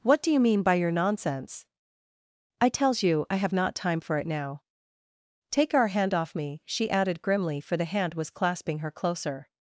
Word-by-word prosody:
"What 280 +5 +5
do 330 - +2
you 290 - +5
mean 220 -5 +4
by 185 -1 +5
your 175 -1 +1
nonsense? 170 -6 -2 0.9
I 245 - +6
tells 260 -4 +1
you 160 -5 +2
I 195 - 0
have 195 0 -1
not 185 0 +1
time 175 -3 -1
for 155 -1 -3
it 145 - -3
now. 145 -3 -5 0.9
Take 295 +1 +2
our 245 -5 +5
hand 195 -1 0
off 165 -2 -2
me," 150 -1 -6
she 225 -2 -1
added 190 -4 0
grimly 185 -7 0
for 170 +4 -3
the 170 - -1
hand 180 -2 -2
was 160 -1 -5
clasping 175 -4 -2
her 155 0 -6
closer. 150 -5 -4
180 Hz, 200 wpm, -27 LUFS, 160-205 Hz, 0.9 s, I